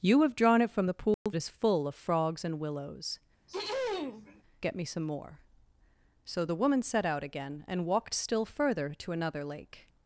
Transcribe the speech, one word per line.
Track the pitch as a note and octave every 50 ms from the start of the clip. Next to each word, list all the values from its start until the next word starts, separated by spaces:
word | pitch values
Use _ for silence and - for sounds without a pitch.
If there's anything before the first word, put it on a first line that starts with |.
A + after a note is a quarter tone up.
| -
"You | F3+ A#3 C#4+ D#4
have | C#4+ A#3
drawn | - A3+ A3+ A#3 A#3
it | A#3+ G#3+
from | - G#3+ F#3+
the | F3+ F3+
pool | - - A3+ G#3+ _ _ G#3+ F3+
is | E3 - -
full | - _ - A3 G3 D#3+ C#3+
of | C#3+ C#3
frogs | - - - E3+ E3 D#3+ D#3+ E3 - -
and | E3+ D#3+ D3+
willows; | D#3 D3+ D3 C#3+ C#3+ D3 D3+ - E3 - - - _ _ _ _ _ _ - F#4+ - - A4+ C5+ B4+ A#4 G4+ F4+ D4+ C4 G#3+ A3 G#3+ - - - _ _ _ _
get | - F3 -
me | F#3 E3
some | - - F3 D#3+
more." | D#3 D3+ C#3 - - D3+ - - _ _ _ - _ _ _ _ _ _ _ _ _ _ _ _
So | - - F3+ E3+
the | D#3+ E3+
woman | E3 A#3+ C#4+ C#4 C4
set | A#3 - - A3 F#3+
out | E3+ D3+ C#3+ C#3+
again | C#3 - D3 C#3 C#3 D3 D3 -
and | - F#3 F3+ E3+
walked | E3 F#3 A3+ - - -
still | - - - A#3 A3 A3
further | - - - D4 C#4+ A3 E3 C#3 D3
to | D#3 _ - -
another | E3+ E3 E3 D#3+ D3+ D3 C#3+
lake. | C#3+ D3 D3+ - _ - - - _ _ _ _